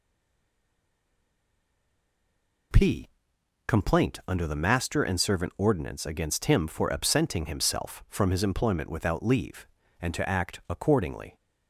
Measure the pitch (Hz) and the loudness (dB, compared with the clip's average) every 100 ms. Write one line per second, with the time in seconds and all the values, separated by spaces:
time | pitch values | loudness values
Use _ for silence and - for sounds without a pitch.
0 | _ _ _ _ _ _ _ _ _ _ | _ _ _ _ _ _ _ _ _ _
1 | _ _ _ _ _ _ _ _ _ _ | _ _ _ _ _ _ _ _ _ _
2 | _ _ _ _ _ _ _ - 196 71 | _ _ _ _ _ _ _ 6 6 2
3 | - _ _ _ _ _ - 107 - 175 | -8 _ _ _ _ _ 0 0 4 4
4 | 107 - - 90 82 76 85 120 - 151 | 2 -2 -4 -2 0 0 2 2 0 -2
5 | - 92 - 95 87 - 101 92 65 - | 0 0 0 0 -2 0 0 0 -4 -8
6 | - 78 78 - - 135 80 - 90 - | -6 -4 -4 -2 2 2 0 -2 -2 -2
7 | - 143 165 - 76 71 - - - - | 0 0 0 -2 -4 -2 -2 -4 -8 -14
8 | - - 98 92 98 92 117 87 - 80 | -14 0 2 2 0 0 0 0 -4 -4
9 | 87 82 110 127 71 - - _ _ _ | -2 -2 0 0 -2 -12 -20 _ _ _
10 | 85 - - 92 87 - - 87 - 139 | -6 -4 -2 -2 -2 -8 -10 -4 0 2
11 | 78 57 52 _ _ _ | 0 -8 -14 _ _ _